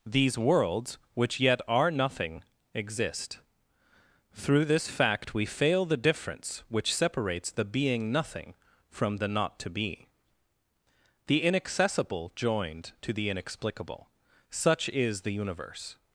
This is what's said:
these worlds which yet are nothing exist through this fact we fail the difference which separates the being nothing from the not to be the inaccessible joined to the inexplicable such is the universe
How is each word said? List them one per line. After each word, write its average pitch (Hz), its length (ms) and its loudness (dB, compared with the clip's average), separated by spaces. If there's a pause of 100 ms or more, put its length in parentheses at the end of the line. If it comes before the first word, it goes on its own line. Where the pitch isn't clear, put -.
these 127 320 4
worlds 117 600 2 (160)
which 120 260 0
yet 127 280 6
are 135 240 4
nothing 127 520 -2 (300)
exist 107 680 -4 (920)
through 143 320 4
this 151 220 2
fact - 460 0
we 107 120 0
fail 175 400 2
the 156 120 0
difference - 720 -4
which 110 240 0
separates 95 580 -2
the 110 140 -2
being 117 460 0
nothing 120 440 -4 (340)
from 104 280 0
the 104 100 0
not 104 320 -2
to - 100 -8
be 92 380 -6 (1200)
the 156 160 4
inaccessible 170 920 0
joined 95 680 -2
to - 120 -4
the 104 160 -2
inexplicable - 800 -6 (400)
such - 400 2
is 113 320 0
the 107 100 -4
universe - 680 -8 (180)